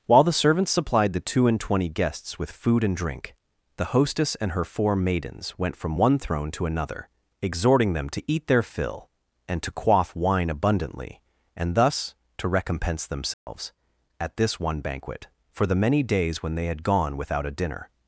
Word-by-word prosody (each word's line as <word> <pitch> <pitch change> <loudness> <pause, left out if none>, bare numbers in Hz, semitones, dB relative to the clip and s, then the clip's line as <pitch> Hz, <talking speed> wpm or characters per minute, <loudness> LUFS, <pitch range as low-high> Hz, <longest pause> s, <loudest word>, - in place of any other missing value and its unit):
While - - +10
the 175 - +2
servants 160 +5 +4
supplied 110 - +3
the 90 - -1
two 125 +6 +3
and 115 -2 +3
twenty 95 -2 0
guests 80 - -4
with - - -6
food 120 -1 +2
and 95 -4 +1
drink, 80 -7 -6 0.4
the - - -3
hostess 145 +3 +2
and 105 -5 -3
her 90 -3 -1
four 105 +4 0
maidens 90 -2 -3
went - - -2
from 80 +2 -4
one 125 +8 +5
throne 75 - -4
to 90 - -3
another, 80 -3 -5 0.3
exhorting 100 +4 +4
them 75 -4 -4
to - - -6
eat 155 +1 -1
their 125 -4 +5
fill, - - -7 0.4
and - - -3
to - - -5
quaff - - +3
wine 90 0 +1
abundantly, 80 +2 -2 0.3
and 85 0 -3
thus 125 +5 +3 0.2
to - - -3
recompense 85 -3 -2
themselves, 70 -2 -7 0.5
at 80 -1 -6
this 110 0 +1
one 80 -3 -3
banquet, 70 -2 -8 0.2
for 105 - 0
the 95 - +1
many 120 +10 +4
days 95 - 0
when 80 0 -4
they 85 +1 -2
had 80 -2 -5
gone 90 -8 +1
without 70 +1 -3
a 70 - -4
dinner. 75 -1 -6
90 Hz, 185 wpm, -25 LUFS, 80-115 Hz, 0.5 s, While